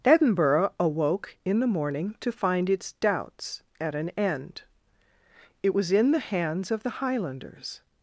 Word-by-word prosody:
Edinburgh 200 - +5
awoke 160 +2 0
in 195 +4 +2
the 255 - +2
morning 165 0 -1
to 240 - -1
find 185 -5 0
its 195 -1 -1
doubts - - -2 0.2
at 160 -1 -3
an 155 +3 -3
end. 185 -10 -2 1.0
It 195 -1 +2
was 200 -3 0
in 225 +9 +6
the 320 - +3
hands 180 - -3
of 220 -1 -1
the 250 0 -5
Highlanders. 205 - -5
190 Hz, 150 wpm, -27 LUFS, 160-220 Hz, 1.0 s, in